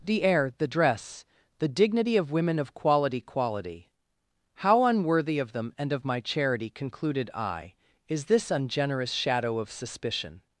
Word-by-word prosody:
The 215 -1 0
air, 160 -8 +4
the 155 - 0
dress, 135 -6 0 0.3
the 155 - +1
dignity 220 - +3
of 170 -8 0
women 165 0 +1
of 145 -4 -4
quality 145 -4 +2
quality. 100 -11 -5 0.6
How 215 +6 +5
unworthy 165 -9 +2
of 135 -6 -3
them, 115 0 -7
and 145 0 -3
of 140 -2 -4
my 125 -2 -1
charity, 120 -2 -1
concluded 135 -2 -4
I, 95 -5 -6 0.3
is 155 -3 -4
this 225 +4 +3
ungenerous 135 -1 -1
shadow 120 -5 0
of 110 -2 -6
suspicion! 85 +4 -6
140 Hz, 155 wpm, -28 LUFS, 120-165 Hz, 0.6 s, How